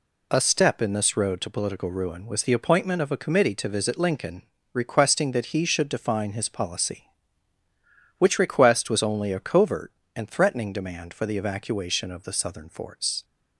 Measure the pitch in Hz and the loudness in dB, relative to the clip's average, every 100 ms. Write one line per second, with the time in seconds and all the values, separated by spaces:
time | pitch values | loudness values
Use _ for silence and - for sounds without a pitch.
0 | _ _ _ 131 - - 180 - 107 104 | _ _ _ 0 2 4 4 4 -2 0
1 | - - 98 90 - - 104 95 90 92 | 0 0 0 -2 -6 -4 -4 -4 -6 -4
2 | 90 85 107 - - 120 - 170 185 180 | -4 -6 -6 -4 0 0 4 2 2 -4
3 | 143 139 - 180 156 98 101 104 - - | -2 -4 0 2 2 0 -4 -2 -2 0
4 | 175 151 87 92 _ _ _ 127 117 - | 0 0 -6 -10 _ _ _ -6 2 4
5 | 139 - 147 123 - 147 170 - 143 123 | 4 2 0 -2 -2 -2 0 0 -2 -2
6 | - 110 104 107 - - 95 85 - - | -2 -2 -2 -4 -6 -4 -6 -4 -6 -6
7 | _ _ _ _ _ _ _ _ _ _ | _ _ _ _ _ _ _ _ _ _
8 | _ _ 190 - 180 - 123 117 - 110 | _ _ 2 4 0 6 6 6 0 0
9 | 110 107 104 95 - 175 196 95 - _ | 0 -2 -2 -4 2 4 4 -2 -8 _
10 | _ - 107 - 196 127 104 98 92 87 | _ -10 -8 0 0 2 -4 -4 -6 -8
11 | 87 - 107 104 101 98 - 104 90 - | -12 -6 -4 -2 -4 -6 -4 -4 -2 -4
12 | 95 87 - - 90 90 78 - - - | -6 -10 -6 -4 -4 -8 -14 -14 -14 -8
13 | - - _ _ _ | -6 -6 _ _ _